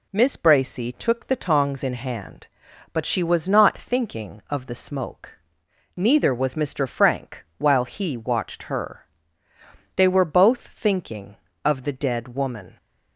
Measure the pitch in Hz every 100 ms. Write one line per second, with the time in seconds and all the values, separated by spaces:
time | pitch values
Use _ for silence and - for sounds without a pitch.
0 | _ 196 262 - 165 143 135 - 120 -
1 | - 233 - - - 151 143 135 131 120
2 | 131 117 - - - _ - - - 160
3 | - - 170 170 170 208 208 - - 254
4 | 233 113 101 104 _ 143 127 120 - 143
5 | 107 - - - _ _ _ _ _ -
6 | 202 294 165 120 131 - 147 - 131 -
7 | 196 107 - - _ _ 147 135 127 -
8 | 190 120 113 117 - - - 135 85 -
9 | _ _ _ _ _ _ - - _ -
10 | 185 185 170 180 202 254 - - - 190
11 | - 107 98 104 _ _ 147 135 131 131
12 | 135 120 120 123 135 117 95 107 _ _
13 | _